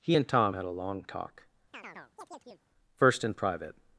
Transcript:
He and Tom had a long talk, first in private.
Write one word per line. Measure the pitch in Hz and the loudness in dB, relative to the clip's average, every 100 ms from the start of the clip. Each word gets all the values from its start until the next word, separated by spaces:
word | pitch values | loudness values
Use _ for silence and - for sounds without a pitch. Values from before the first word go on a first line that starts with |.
He | - | 4
and | 165 131 | 2 4
Tom | 127 104 | 4 4
had | 95 | 0
a | 90 | -6
long | 90 95 98 | -6 -6 -8
talk, | - 92 85 - _ _ _ - 208 170 135 - 359 311 247 190 _ _ _ | -8 -10 -10 -12 _ _ _ -18 -16 -18 -20 -20 -18 -18 -18 -20 _ _ _
first | _ 131 - | _ 4 4
in | 113 | -4
private. | 98 101 85 78 - _ | -2 -4 -4 -10 -16 _